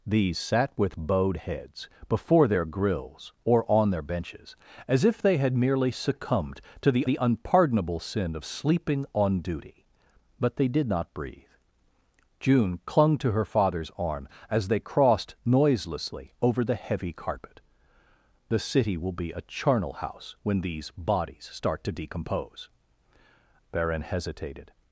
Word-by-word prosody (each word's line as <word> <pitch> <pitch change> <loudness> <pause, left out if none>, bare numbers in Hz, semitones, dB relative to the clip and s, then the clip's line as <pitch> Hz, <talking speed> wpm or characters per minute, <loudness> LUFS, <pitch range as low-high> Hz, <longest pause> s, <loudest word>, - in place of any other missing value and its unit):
These 100 -6 +1
sat 125 +5 +1
with 95 -7 0
bowed 95 +2 +1
heads - - -9 0.2
before 165 -3 +5
their 105 -6 +1
grills 95 +3 -3
or 115 0 +4
on 105 -1 +5
their 85 -4 -2
benches 85 +3 -8 0.3
as 130 +9 +3
if 225 0 +3
they 195 -4 +5
had 135 -2 +1
merely 130 +1 +3
succumbed 70 -10 -2 0.2
to 140 - +5
the 125 - +1
the 130 - +1
unpardonable 120 - +3
sin 85 -2 -4
of 75 - -9
sleeping 150 - 0
on 100 -3 +2
duty. 80 -3 -9 0.5
But 120 - 0
they 135 -2 +3
did 150 +2 +1
not 90 -5 -3
breathe. - - -10 1.0
June 115 -10 +3
clung 155 -1 +5
to 130 - 0
her 110 +1 +1
father's 90 -6 +1
arm 75 -5 -4 0.2
as 105 -3 0
they 110 -3 +2
crossed 125 -9 +3
noiselessly 130 - +1
over 125 0 +3
the 125 - 0
heavy 95 -4 -4
carpet. - - -9 0.9
"The 110 - +2
city 105 -5 +1
will 90 +3 -4
be 85 -2 -6
a 90 - -9
charnel - - 0
house - - -10
when 100 -2 0
these 80 -4 -6
bodies 85 - -3
start - - -3
to - - -3
decompose." 80 +1 -7 1.0
Baron 80 -2 -1
hesitated. - - -7
105 Hz, 145 wpm, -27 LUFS, 85-130 Hz, 1.0 s, before